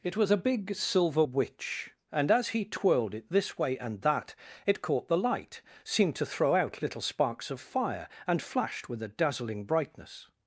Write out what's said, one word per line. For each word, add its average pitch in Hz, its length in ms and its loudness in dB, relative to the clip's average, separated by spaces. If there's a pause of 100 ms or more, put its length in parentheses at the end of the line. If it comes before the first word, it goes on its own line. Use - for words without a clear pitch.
It 180 140 -4
was 202 140 4
a 202 60 6
big 208 380 -2
silver 160 480 4
witch, - 680 0 (220)
and 151 180 2
as 240 200 4
he 226 140 0
twirled 120 520 2
it - 140 -12
this 190 280 0
way 135 200 0
and 110 240 -6
that, 147 340 0 (280)
it 202 160 2
caught - 280 -2
the 165 100 2
light, 214 420 -4 (220)
seemed 185 340 2
to 143 100 -2
throw 147 280 2
out 165 280 0
little 123 200 -6
sparks - 480 -2
of 131 100 -6
fire, 120 480 -4 (200)
and 175 120 2
flashed - 480 -4
with 113 140 -6
a 107 60 -6
dazzling 110 560 -2
brightness. - 640 -4 (200)